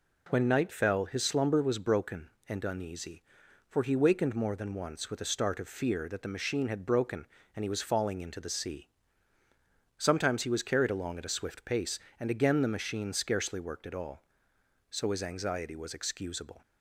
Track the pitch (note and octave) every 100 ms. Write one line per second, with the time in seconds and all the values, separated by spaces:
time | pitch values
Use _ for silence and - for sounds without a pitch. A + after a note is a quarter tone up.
0 | _ _ - B2+ B2 B2+ F3 - G#2+ G2
1 | F#2 B2+ - C#3+ C#3 D3+ C#3 A2 F#2+ G#2
2 | - F#2 D2+ _ - G2+ G2 F#2 F2 E2
3 | E2+ E2 _ - - - _ D3 B2+ C3
4 | D3+ F3+ D3 A2+ G#2+ G2 G#2 G2 E2+ D#2
5 | - G#2 G#2 - G#2+ F#2 F#2+ - C3 F#2
6 | D#2+ G2 G#2 F#2+ - C#3+ B2+ G#2 F#2+ B2
7 | B2 D#2+ - _ _ - G#2 G2+ - A2+
8 | G#2+ F#2 F2 - E2+ - F#2 D2 - _
9 | _ _ _ _ _ _ _ _ _ _
10 | - D#3 C#3+ A#2+ B2 A#2 - C3 B2 G2
11 | F2 F2 E2+ - F2 - - A#2+ F2 -
12 | - _ A#2 A2+ C#3 D3 B2+ G#2 - A2
13 | G2+ F#2 - G#2 - F#2+ E2+ D2+ F2 F2+
14 | D#2+ C2+ _ _ _ _ _ _ _ -
15 | G#2+ G2 F2+ F#2 G2 F2+ D#2+ D#2+ D#2+ -
16 | - - F2+ E2+ D#2+ - _ _